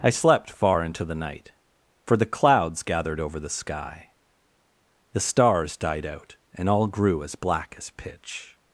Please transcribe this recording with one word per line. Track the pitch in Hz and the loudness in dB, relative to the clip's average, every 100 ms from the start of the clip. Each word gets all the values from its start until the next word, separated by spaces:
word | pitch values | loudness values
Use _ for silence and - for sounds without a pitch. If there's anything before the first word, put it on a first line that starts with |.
I | 120 | 2
slept | - 165 139 - | 4 4 4 0
far | - 101 87 | 0 2 2
into | 82 82 | 0 -6
the | 82 | -6
night, | 80 78 - - _ _ _ _ _ - | -6 -8 -10 -18 _ _ _ _ _ 0
for | 113 | 2
the | |
clouds | 110 - 147 131 82 80 | 2 4 4 4 2 -6
gathered | - 85 82 78 | -4 -2 -2 -4
over | 76 78 | -6 -6
the | 76 | -8
sky, | - - 76 71 80 - _ _ _ _ _ _ _ _ _ _ | -10 -8 -8 -10 -14 -20 _ _ _ _ _ _ _ _ _ _
the | 104 | -4
stars | - - 120 90 78 - | 0 4 4 4 0 -4
died | 85 78 | -4 -4
out | 76 76 - - _ | -8 -12 -16 -20 _
and | - 92 | -4 0
all | 104 107 | 2 0
grew | 98 101 80 | 2 2 2
as | 73 - | -4 -6
black | 90 82 - - | -4 -4 -6 -16
as | - | -18
pitch. | - 78 - - - - _ _ | -14 -16 -16 -16 -16 -18 _ _